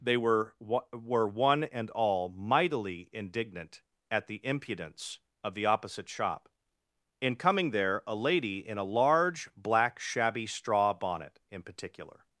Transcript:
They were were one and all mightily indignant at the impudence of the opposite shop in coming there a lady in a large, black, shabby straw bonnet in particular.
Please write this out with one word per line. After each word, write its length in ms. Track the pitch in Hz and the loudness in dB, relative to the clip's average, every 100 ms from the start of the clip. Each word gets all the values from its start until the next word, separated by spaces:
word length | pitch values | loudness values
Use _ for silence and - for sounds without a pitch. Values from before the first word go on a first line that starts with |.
They 160 | 120 120 | 2 2
were 380 | 113 110 110 _ | 4 4 2 _
were 680 | 107 117 - 120 113 120 107 | -4 -4 -4 -14 0 2 2
one 380 | 107 135 147 | 2 4 4
and 260 | 151 123 110 | 0 -4 -6
all 380 | - 110 95 90 | 0 2 2 -2
mightily 800 | 92 104 139 175 139 98 87 87 | -6 2 2 2 -2 -4 -8 -10
indignant 720 | 113 98 117 113 90 82 - _ _ _ | -10 -6 -6 -6 -8 -14 -18 _ _ _
at 160 | 110 | -2
the 180 | - 110 | -2 -8
impudence 760 | 127 139 - 92 82 - - - _ _ | -4 -4 -4 -8 -8 -12 -12 -12 _ _
of 100 | 104 | -8
the 140 | 98 104 | 0 2
opposite 420 | 107 101 - 92 | 2 0 -12 -12
shop 400 | - 101 80 _ _ _ _ _ _ _ _ | -4 -4 -4 _ _ _ _ _ _ _ _
in 140 | 131 | -4
coming 340 | 123 175 196 165 | 0 0 2 2
there 320 | 104 95 98 - | 2 2 0 -4
a 80 | |
lady 520 | 107 131 180 113 95 - | -2 0 0 0 -6 -6
in 120 | 104 | -6
a 40 | |
large, 680 | 95 110 135 160 175 165 - | -2 2 4 4 2 -2 -14
black, 440 | - 104 113 117 - | -10 2 4 4 -2
shabby 480 | - 123 113 113 110 | -6 0 0 0 -6
straw 460 | - - 104 101 | -8 0 4 4
bonnet 440 | 92 95 85 73 _ _ | 2 -2 -4 -8 _ _
in 100 | 95 | -16
particular. 640 | 87 90 90 - 76 - _ _ | -14 -12 -12 -12 -18 -18 _ _